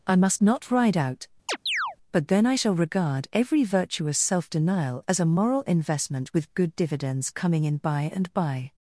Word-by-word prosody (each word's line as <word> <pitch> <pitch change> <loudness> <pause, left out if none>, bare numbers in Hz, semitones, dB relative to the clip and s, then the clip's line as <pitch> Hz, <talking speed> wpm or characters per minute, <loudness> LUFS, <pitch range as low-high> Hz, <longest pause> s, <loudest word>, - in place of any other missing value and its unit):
I 190 - +4
must 190 +2 +4
not 240 +6 +3
ride 240 -7 +4
out; 130 -5 -3 0.8
but 160 -5 0
then 200 +4 +4
I 260 +1 +3
shall 245 -6 +2
regard 165 -5 -1
every 255 +7 +3
virtuous 180 - -1
self 180 -5 +2
denial 160 -6 -1
as 190 -1 +2
a 175 - +2
moral 210 +11 +2
investment 155 - -2
with 160 -2 -2
good 180 -3 -1
dividends 140 -6 -2
coming 170 -4 -1
in 150 -1 -1
by 150 0 -2
and 185 -2 -4
by. 140 -9 -3
170 Hz, 175 wpm, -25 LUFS, 150-195 Hz, 0.8 s, I